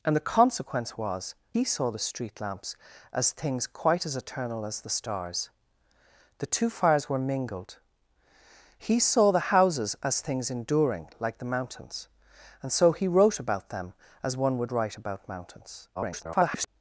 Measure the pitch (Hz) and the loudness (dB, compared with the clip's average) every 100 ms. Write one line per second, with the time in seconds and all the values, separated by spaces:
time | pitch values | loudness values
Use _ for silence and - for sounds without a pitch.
0 | - 151 - - 247 - - 131 117 - | 2 0 2 4 4 4 -4 -4 -4 -6
1 | 107 92 - - _ 226 262 - 123 107 | -4 -4 -8 -16 _ -2 -2 0 -2 -2
2 | - - 113 - 104 95 - - - - | -8 -6 -10 -6 -8 -6 -10 -14 -20 -20
3 | - 127 123 - 156 127 - - 160 175 | -6 -2 -2 -2 -4 -2 -6 -2 0 2
4 | 160 135 - - 120 113 107 - 110 - | -2 -6 -8 -8 -6 -6 -6 -8 -6 -6
5 | 117 98 87 87 - _ _ _ _ _ | -4 -6 -4 -6 -8 _ _ _ _ _
6 | _ _ _ _ 143 - 233 - 175 147 | _ _ _ _ -6 0 -2 2 4 4
7 | - 135 131 135 127 95 95 - _ _ | 2 -4 -2 -4 -4 -8 -12 -20 _ _
8 | _ _ _ _ _ - - _ - 233 | _ _ _ _ _ -20 -20 _ 0 2
9 | - 254 208 180 - 190 185 147 104 - | 4 6 6 6 4 6 6 4 -4 -4
10 | 139 - - 131 120 123 113 151 147 92 | -4 -2 -2 -4 -2 -6 0 2 2 0
11 | 78 - 113 - 123 127 127 - 62 - | -8 -6 -6 -4 -4 -4 -4 -10 -14 -14
12 | - _ _ - - - 135 - 175 160 | -16 _ _ -20 -20 -12 -6 4 4 6
13 | 190 180 214 202 120 98 _ 101 90 - | 2 6 6 4 -4 -4 _ -8 -8 -14
14 | - - 131 127 135 127 120 120 110 - | -20 -6 -4 0 0 0 -2 -2 -2 -6
15 | 104 98 - 92 87 - - - - - | -8 -8 -8 -10 -12 -18 -18 -20 -14 -6
16 | 107 - - - 170 - - _ | -6 -6 -4 0 0 0 -8 _